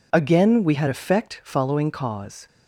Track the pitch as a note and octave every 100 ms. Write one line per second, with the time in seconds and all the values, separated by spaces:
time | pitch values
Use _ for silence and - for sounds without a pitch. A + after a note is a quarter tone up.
0 | _ E3 C#3+ E3 G#3 A#3 E3+ C#3+ D3 C3
1 | - G3 - - - C#3+ C3 D3 D3+ -
2 | B2+ G#2 G2+ - - _